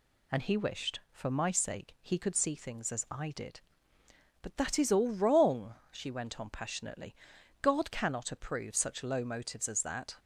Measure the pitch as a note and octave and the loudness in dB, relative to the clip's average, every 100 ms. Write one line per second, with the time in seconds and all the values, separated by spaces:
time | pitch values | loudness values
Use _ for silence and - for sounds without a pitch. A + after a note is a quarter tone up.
0 | _ _ _ C3+ - G#3 G3+ - - - | _ _ _ -4 2 2 2 -2 -6 -8
1 | _ - C3 C3+ F3 F3+ - - - - | _ -6 -2 0 2 0 -2 -4 -10 -20
2 | - F3+ G3+ - E3 D3+ - A2+ A2+ A2+ | -4 -2 0 0 -2 -2 -8 -8 -6 -6
3 | - B2 D#3 - - - _ _ _ _ | -6 -6 -6 -6 -10 -12 _ _ _ _
4 | - - _ _ - - C4+ - C#4 G3+ | -20 -20 _ _ -10 -2 0 2 6 6
5 | A#3+ G3+ G#3 D#4 B3+ B2+ G2+ A2+ - - | 4 4 6 8 8 6 -4 -14 -18 -8
6 | C#3+ B2 A#2 - G#2+ - A2 - - - | -6 -6 -6 -8 -8 -6 -6 -6 -8 -10
7 | - - - - - _ C#4 C#4 E4 - | -12 -14 -20 -20 -20 _ 4 4 0 0
8 | F#3+ B2+ - - - B2+ A2 - - - | 0 0 -6 -10 -4 -4 -2 -2 -2 -2
9 | B2+ C3 A#2+ A#2 A#2+ - - G#2+ E2 E2+ | -2 -2 -2 -4 -6 -6 -4 -2 -2 -4
10 | - - | -8 -14